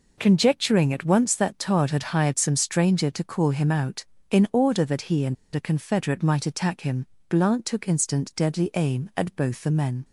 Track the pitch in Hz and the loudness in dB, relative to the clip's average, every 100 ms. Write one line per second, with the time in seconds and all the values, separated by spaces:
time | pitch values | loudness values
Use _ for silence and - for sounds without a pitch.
0 | _ _ 214 185 247 285 - 208 143 135 | _ _ 4 6 4 2 2 2 2 0
1 | 160 202 240 - 208 - - 185 139 147 | 2 2 2 0 -2 -2 -2 0 2 -2
2 | - 165 147 135 - 143 - 175 180 180 | -2 0 0 0 -2 -2 -2 0 2 2
3 | 147 - 165 - 156 139 151 156 131 - | 0 -4 -6 0 0 2 0 0 -2 -6
4 | - - _ 196 202 240 269 196 143 143 | -18 -20 _ 2 4 2 2 2 0 -2
5 | - 160 135 127 _ 151 - 156 - 180 | -2 -2 -2 -4 _ -6 -2 -4 0 -2
6 | 151 139 156 147 156 - 180 - 143 127 | -2 0 0 0 -2 -4 -4 -4 -4 -4
7 | 131 - _ 170 190 240 - 226 - 160 | -6 -16 _ 2 2 0 -4 -6 -2 -2
8 | - 143 139 - 160 165 175 - 143 127 | 0 -2 -4 -2 -2 0 -4 -2 -2 -2
9 | 165 - 175 - 135 123 151 151 135 123 | -6 -6 -6 -4 -4 -2 -2 0 -2 -4
10 | 139 | -8